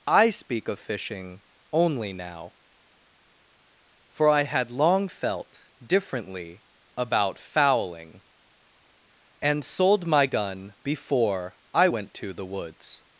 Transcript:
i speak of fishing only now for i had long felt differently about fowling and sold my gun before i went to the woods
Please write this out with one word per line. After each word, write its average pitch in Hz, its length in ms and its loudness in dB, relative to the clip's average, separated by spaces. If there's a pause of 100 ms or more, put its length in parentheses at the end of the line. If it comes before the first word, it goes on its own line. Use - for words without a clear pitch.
i 208 240 6
speak - 360 -4
of 104 120 -4
fishing 95 600 -8 (300)
only 151 400 0
now 90 440 -12 (1500)
for 151 200 4
i 147 140 4
had 123 280 -2
long 170 360 4
felt - 640 -6 (180)
differently 95 800 -4 (320)
about 107 420 0
fowling 98 840 0 (1200)
and 147 200 0
sold 185 440 4
my 147 200 4
gun 101 500 -4 (100)
before 110 720 -2 (180)
i 180 140 4
went 110 300 -2
to 98 180 -8
the 95 120 -8
woods 92 600 -8 (140)